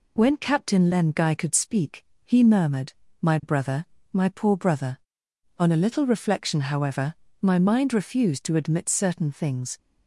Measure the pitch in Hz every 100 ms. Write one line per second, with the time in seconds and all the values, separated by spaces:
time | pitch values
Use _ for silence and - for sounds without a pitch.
0 | _ - 233 294 - 285 - 196 175 180
1 | 160 151 160 156 160 - - 226 147 -
2 | _ _ _ 247 233 208 156 135 135 _
3 | - _ 170 156 151 143 135 135 - -
4 | _ 190 185 - 214 190 185 147 131 131
5 | _ _ _ _ _ - 170 165 202 311
6 | 269 220 - 185 - 156 135 143 143 135
7 | 139 - - _ 196 180 185 240 277 233
8 | - 254 220 135 - 160 151 160 - -
9 | 190 - 147 - 156 127 127 - _ _